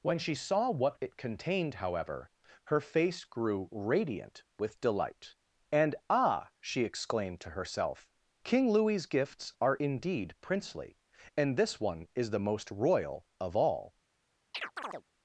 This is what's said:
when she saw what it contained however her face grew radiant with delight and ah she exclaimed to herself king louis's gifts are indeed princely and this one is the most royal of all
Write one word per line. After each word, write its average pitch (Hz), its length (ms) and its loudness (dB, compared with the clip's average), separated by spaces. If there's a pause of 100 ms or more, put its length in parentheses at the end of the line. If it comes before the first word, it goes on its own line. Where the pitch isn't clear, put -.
when 165 160 2
she 160 160 -2
saw 214 380 0
what 139 280 0
it - 160 -6
contained 151 600 -2
however 82 560 -4 (340)
her 151 160 2
face 170 420 0
grew 104 460 -2
radiant 110 720 -2 (140)
with - 240 -4
delight 101 540 0 (360)
and 151 240 4 (140)
ah 208 400 2 (100)
she - 240 -2
exclaimed 98 580 -2
to - 100 -12
herself 82 580 -4 (340)
king 254 280 4
louis's 214 340 4
gifts - 560 -2
are 131 140 4
indeed 139 680 -2
princely - 560 -6 (400)
and 139 220 2
this 214 240 0
one 85 320 -2
is 120 160 0
the 104 100 0
most 104 320 -2
royal 98 540 0 (160)
of 92 160 -2
all 127 340 2 (1300)